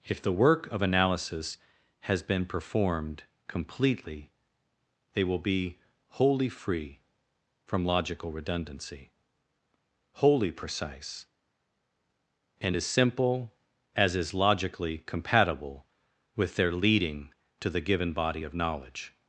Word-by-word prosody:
If - - -4
the - - 0
work 160 - +5
of 105 -3 -5
analysis 90 -4 +1 0.4
has - - -1
been 95 -2 0
performed 85 -3 -2 0.2
completely, 85 - -2 0.8
they 100 - +2
will 90 -1 0
be 90 -3 -1 0.3
wholly 135 0 +3
free 80 -10 -6 0.7
from 90 -3 -1
logical 90 -1 -1
redundancy, 75 -4 -7 1.0
wholly 140 - +5
precise, 80 - -8 1.3
and 90 -2 0
as 85 - -1
simple 125 -2 +2 0.4
as 100 -4 +5
is 85 -2 -2
logically 95 -4 +1
compatible 70 -3 +1 0.5
with - - -1
their 90 -2 +4
leading 90 -6 +2 0.3
to - - -2
the - - -1
given 90 -4 0
body 80 -1 -2
of 75 - -10
knowledge. 80 -7 -5
90 Hz, 110 wpm, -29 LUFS, 80-100 Hz, 1.3 s, work